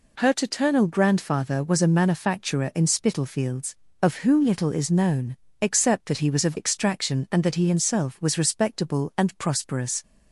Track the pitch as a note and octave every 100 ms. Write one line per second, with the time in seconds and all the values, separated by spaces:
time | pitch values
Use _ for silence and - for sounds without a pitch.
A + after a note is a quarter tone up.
0 | _ - B3+ C4+ C4 - C#4+ C#4+ G3 F#3+
1 | G3 G3 - C#3+ C3+ C3+ D3+ F3 E3+ E3+
2 | F#3 E3 G3+ F#3+ - C#3+ C3+ - D#3+ -
3 | A3+ D#3 C3 - B2+ B2+ - - - _
4 | F3+ - A3 D4+ C#4 F#3 D#3+ D#3+ C#3+ F3
5 | F#3+ C#3 B2 C3 - _ G#3 - B3+ A3
6 | - D3 D3 C#3+ E3 D#3 - - G#3 F#3+
7 | - C3+ - F3+ E3 E3+ F3 E3+ - A3+
8 | C#3 - D#3+ E3+ D#3 - A3 - D#3+ C#3+
9 | C#3+ - F#3+ - - C#3 - C3 B2+ -
10 | - _ _